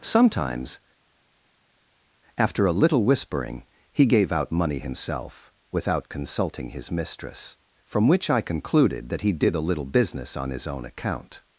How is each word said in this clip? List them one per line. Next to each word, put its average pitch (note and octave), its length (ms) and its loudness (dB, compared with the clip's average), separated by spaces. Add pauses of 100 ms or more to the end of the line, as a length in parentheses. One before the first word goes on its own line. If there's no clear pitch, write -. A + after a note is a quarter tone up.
Sometimes, C2+ 760 2 (1600)
after G#2+ 280 2
a F2 60 4
little A#2+ 320 4
whispering, B1+ 600 -2 (280)
he C#3 140 4
gave A2 260 4
out D#2 180 0
money D#2+ 300 0
himself, C2 720 -8 (180)
without E2+ 380 -2
consulting C#2+ 640 -4
his C2 200 -12
mistress, - 680 -8 (300)
from A2 220 2
which F3 240 2
I A#2+ 100 2
concluded D#2 680 0
that - 120 -4
he G#2 100 2
did E2 220 2
a E2 60 -2
little D#2+ 260 0
business C#2 500 -2
on C2+ 140 -4
his C2 160 -6
own C#2 200 -6
account. - 560 -8 (160)